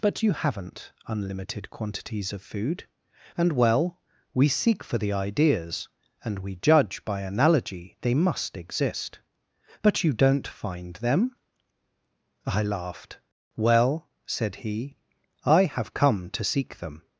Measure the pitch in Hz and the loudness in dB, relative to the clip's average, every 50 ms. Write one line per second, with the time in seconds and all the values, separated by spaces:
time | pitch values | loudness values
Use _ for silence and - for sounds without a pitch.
0 | - 208 - - 226 220 165 - - 147 110 101 90 90 _ - - - _ _ | 2 0 0 2 0 0 2 2 0 -2 -2 -2 -8 -10 _ -16 -20 -20 _ _
1 | _ - 113 107 98 95 95 95 92 - - 107 98 - - - 110 104 101 - | _ -4 -2 -2 -2 -2 -4 -6 -6 -6 -8 -8 -10 -10 -8 -6 -6 -6 -6 -8
2 | - - 110 104 98 - 101 98 - - - 101 104 135 175 180 - _ _ _ | -8 -6 -6 -4 -4 -4 -8 -8 -10 -8 -6 -4 -2 -2 -4 -6 -8 _ _ _
3 | _ _ _ _ - - - - 170 175 151 127 120 113 113 127 170 180 - _ | _ _ _ _ -20 -10 -2 0 0 2 4 4 4 4 4 2 0 -2 -6 _
4 | _ _ _ _ _ _ _ 127 139 147 - - - 226 220 - - - - 104 | _ _ _ _ _ _ _ 4 4 4 2 2 2 2 2 2 -2 -4 -2 -2
5 | 104 101 101 98 98 101 101 139 156 160 120 90 82 85 80 - - _ _ _ | 0 0 0 0 -2 -2 2 2 4 4 4 2 -2 -6 -8 -10 -10 _ _ _
6 | _ _ _ _ - 117 104 95 95 98 92 87 - 147 160 156 123 95 - - | _ _ _ _ -6 -4 -4 -4 -4 -6 -8 0 4 6 6 6 4 2 -6 -10
7 | _ 110 101 98 98 92 95 107 135 160 170 131 - - 95 87 87 - _ _ | _ -6 -4 -4 -4 -4 0 2 4 4 4 2 0 -4 -12 -12 -12 -16 _ _
8 | - 120 123 143 180 185 - - - - - 92 85 - - - 143 117 - - | -2 0 2 2 2 0 0 -2 -8 -8 -8 -12 -12 -8 -4 -2 -2 -2 -2 -6
9 | - - - - _ _ _ _ _ _ _ _ _ _ - _ - 214 - - | -10 -12 -14 -18 _ _ _ _ _ _ _ _ _ _ -20 _ 2 2 2 4
10 | - 160 123 - 135 135 139 139 - - - - - 101 90 87 90 87 87 - | 0 0 2 4 4 4 4 2 -2 -8 -12 -8 -6 -6 -6 -6 -8 -10 -8 -4
11 | 117 117 131 170 233 254 _ _ _ _ _ _ _ _ _ _ _ _ _ _ | -2 0 2 2 0 0 _ _ _ _ _ _ _ _ _ _ _ _ _ _
12 | _ _ _ _ _ _ _ _ _ - 92 104 107 104 104 92 87 90 90 - | _ _ _ _ _ _ _ _ _ -2 -2 0 0 0 -2 -4 -4 -8 -8 -10
13 | - _ - - _ _ _ _ _ _ _ - 107 117 117 117 120 127 147 160 | -16 _ -20 -20 _ _ _ _ _ _ _ 0 2 4 6 6 4 4 0 -4
14 | _ _ _ _ _ - - - 117 104 95 - - 107 104 107 127 143 _ _ | _ _ _ _ _ -10 -6 -4 -4 -4 -4 -6 -8 -6 -4 -4 -6 -8 _ _
15 | _ _ _ _ _ _ _ _ _ 131 151 180 196 151 - - 110 - _ - | _ _ _ _ _ _ _ _ _ 4 4 4 4 2 -2 -4 -6 -6 _ 2
16 | 147 143 113 92 90 90 - - 107 - - 143 131 _ - - 85 80 73 76 | 2 2 2 2 -4 -8 -6 -6 -4 -2 -2 -2 -2 _ -8 -10 -10 -10 -10 -12
17 | _ _ _ | _ _ _